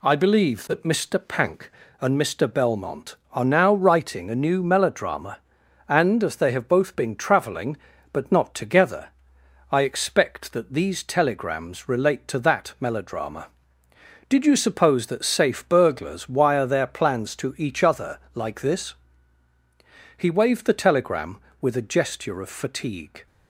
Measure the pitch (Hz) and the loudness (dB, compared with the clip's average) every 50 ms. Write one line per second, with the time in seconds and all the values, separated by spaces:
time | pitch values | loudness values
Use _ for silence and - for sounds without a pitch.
0 | - 139 147 143 185 196 214 220 196 147 113 98 - - - - - 165 156 - | 4 2 2 4 4 4 4 4 4 2 0 -4 -6 -8 -8 -4 -2 -2 -2 -2
1 | - - - 185 - - - - 139 85 80 _ - - _ - - _ _ _ | -2 -4 -4 -4 -4 -4 -2 -2 -2 -2 -4 _ -20 -20 _ -20 -20 _ _ _
2 | - 131 135 143 147 - - - 156 120 - 147 127 120 113 101 92 85 78 76 | -2 0 0 0 0 -2 0 0 -2 0 2 0 0 2 0 -2 -6 -10 -12 -12
3 | - - - _ _ _ - 135 123 131 143 160 180 196 208 196 185 185 170 170 | -14 -18 -20 _ _ _ -4 0 0 2 4 4 4 4 4 4 4 4 4 4
4 | 131 - - 92 87 95 117 127 143 160 180 190 180 175 185 196 196 156 - - | 0 -4 -10 -10 -8 -4 -4 -2 -2 0 -2 -2 0 2 2 4 2 0 -2 -4
5 | 107 87 76 73 82 98 - - _ _ _ _ _ _ _ _ _ - 143 151 | -6 -6 -6 -6 -8 -12 -16 -16 _ _ _ _ _ _ _ _ _ 2 2 4
6 | 170 185 214 233 214 151 - - 160 135 120 131 117 _ 180 185 190 - _ - | 4 4 2 0 -2 -4 -2 0 0 0 0 -2 0 _ 2 2 2 0 _ -6
7 | 131 113 107 - - - 202 185 - 117 90 80 98 131 156 - _ _ _ _ | -4 -4 -6 -8 0 2 2 2 2 -2 -10 -8 -8 -8 -8 -10 _ _ _ _
8 | _ _ - 147 - - 190 170 - - _ - 110 104 - 185 185 131 82 71 | _ _ -6 -6 0 2 2 2 2 0 _ -12 -8 2 4 4 4 4 -2 -14
9 | - - _ _ _ _ _ _ _ _ _ _ _ _ - 139 139 135 - - | -14 -18 _ _ _ _ _ _ _ _ _ _ _ _ 0 0 0 0 -2 -6
10 | - - _ 208 - - _ - - - - 120 113 - 131 147 185 196 180 - | -8 0 _ 2 2 2 _ -16 -18 -10 -8 -8 -8 -4 -2 -2 -2 0 -2 -6
11 | - - - 180 165 131 104 - - 85 80 80 82 85 90 - - - 123 120 | -8 -2 0 0 0 0 -2 -4 -8 -8 -6 -8 -8 -12 -14 -14 -6 -4 -4 0
12 | 135 147 143 - _ - - 131 120 160 143 - - - - _ 135 120 113 107 | 2 0 0 0 _ -8 -8 0 0 0 0 0 -4 -16 -12 _ -6 -4 -4 -6
13 | 92 - 90 82 73 73 76 80 - - _ _ _ _ _ _ _ _ _ _ | -8 -8 -8 -8 -8 -8 -10 -14 -16 -18 _ _ _ _ _ _ _ _ _ _
14 | - - - - _ _ 269 277 277 302 285 - - 220 - - 180 160 139 120 | -20 -20 -20 -20 _ _ 0 2 4 4 2 4 2 -2 2 4 4 6 6 2
15 | 110 - 131 - - - - - 165 131 120 - - _ 175 175 180 160 131 - | 0 -4 -8 -6 -4 -4 0 2 2 0 0 -4 -2 _ 4 6 6 6 2 0
16 | - 73 - - - - 127 135 147 147 143 139 135 123 135 135 131 123 _ - | -10 -12 -12 -12 -12 -4 0 2 4 4 4 2 0 0 0 0 0 -4 _ 0
17 | 160 147 131 117 107 104 - - - 131 - - 156 143 123 - 185 165 151 - | 0 0 0 -2 -6 -8 -8 -8 -8 -8 -6 -4 -6 -6 0 2 2 2 2 0
18 | 92 - - - _ _ _ 117 113 113 107 - - 135 175 196 - - - _ | -6 -12 -12 -14 _ _ _ -6 -6 -6 -8 -4 -2 -2 -2 -2 -6 -14 -16 _
19 | _ _ _ _ _ _ _ _ _ _ _ _ _ _ _ _ _ _ _ - | _ _ _ _ _ _ _ _ _ _ _ _ _ _ _ _ _ _ _ -20
20 | - - _ _ - 175 160 190 220 247 240 - - - 202 - - 190 156 131 | -20 -20 _ _ -2 0 2 2 4 4 2 0 2 0 0 4 4 2 2 2
21 | 117 - 95 78 76 85 104 - _ _ _ _ - 131 110 127 113 101 - 170 | 0 -2 -6 -6 -6 -8 -12 -16 _ _ _ _ -4 -2 -2 -2 -6 -2 0 0
22 | 156 - - - - - 95 92 95 - - - - - - - - 123 101 87 | 0 0 -6 -10 -10 -10 -8 -8 -10 -12 -10 -10 -10 -8 -8 -8 -8 -8 -8 -8
23 | 78 73 _ - - _ _ _ _ | -12 -16 _ -20 -20 _ _ _ _